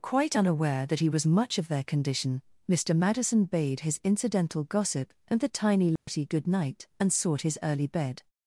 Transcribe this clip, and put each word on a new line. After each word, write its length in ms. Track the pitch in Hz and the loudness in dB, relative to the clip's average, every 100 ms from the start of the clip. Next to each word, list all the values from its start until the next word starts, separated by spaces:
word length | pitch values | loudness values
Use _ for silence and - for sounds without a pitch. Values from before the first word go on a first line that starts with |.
Quite 340 | - 262 302 | 0 0 2
unaware 540 | 220 185 151 156 135 135 | 2 2 2 0 0 -2
that 140 | 156 | 0
he 100 | 160 | 2
was 160 | 156 | 2
much 320 | 156 180 240 - | 4 2 2 -4
of 120 | 160 | -2
their 140 | 143 | -4
condition, 600 | 135 147 135 131 131 131 - - - | -2 -2 0 -2 -2 -4 -8 -14 -2
Mister 260 | 170 - | 0 2
Madison 520 | 165 180 226 233 226 185 | 2 2 0 2 2 2
bade 340 | 170 143 135 | 0 0 -2
his 200 | 156 - | -4 -2
incidental 600 | 190 202 240 190 165 160 | 0 0 0 0 0 -2
gossip 480 | 147 208 202 - 131 _ _ | -2 -2 -2 -4 -6 _ _
and 120 | 233 | -2
the 100 | 285 | -2
tiny 400 | - 214 202 175 | 0 2 4 2
Lottie 380 | 160 - - 143 | 0 -4 -6 -2
good 180 | 160 | -2
night, 400 | 175 190 139 - - _ | 0 0 -2 -6 -18 _
and 120 | 196 | 0
sought 300 | - 185 143 | 0 0 0
his 160 | 160 151 | -2 -2
early 240 | 160 143 143 | -2 -2 -2
bed. 340 | 175 135 131 _ _ | -2 -4 -6 _ _